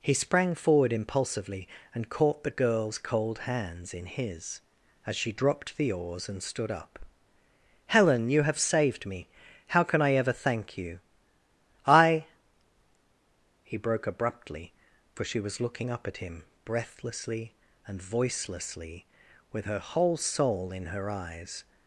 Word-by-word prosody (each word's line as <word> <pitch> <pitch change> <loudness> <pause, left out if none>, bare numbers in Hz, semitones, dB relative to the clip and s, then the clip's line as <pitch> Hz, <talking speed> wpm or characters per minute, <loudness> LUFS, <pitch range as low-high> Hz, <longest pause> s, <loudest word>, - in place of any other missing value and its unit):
He 140 - +2
sprang 180 +6 +3
forward 145 -6 +5
impulsively 105 -5 -2 0.3
and 115 -2 -6
caught 150 -1 +2
the - - -2
girl's 110 -4 0
cold 110 -1 -2
hands 95 -8 -6
in 90 0 -10
his 100 -7 -7 0.4
as - - -4
she 115 - -1
dropped 135 +8 -1
the 150 -3 +1
oars 90 -1 -7
and 95 -2 -9
stood 110 +3 -4
up. 105 -7 -10 0.8
"Helen, 120 0 +6
you 150 +2 +6
have 155 +1 +1
saved 150 -5 +3
me! 95 -2 -10 0.4
How 175 0 +5
can 160 -1 +2
I 140 -2 +5
ever 130 -1 +3
thank 120 -5 -3
you? 90 -1 -8 0.9
I" 160 0 +9 1.4
He - - -8
broke 115 +2 -2
abruptly, 90 -9 -5 0.4
for - - -5
she 115 - -2
was 105 +1 -6
looking 120 0 -4
up 120 -3 -6
at 95 - -8
him, 85 -3 -11 0.2
breathlessly 115 0 -6 0.3
and 100 -2 -10
voicelessly, 95 -6 -4 0.4
with 110 -2 -6
her 105 -1 -3
whole 170 - +1
soul 115 - 0
in 95 -2 -9
her 100 +3 -5
eyes. 85 -4 -9
115 Hz, 145 wpm, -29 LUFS, 95-135 Hz, 1.4 s, I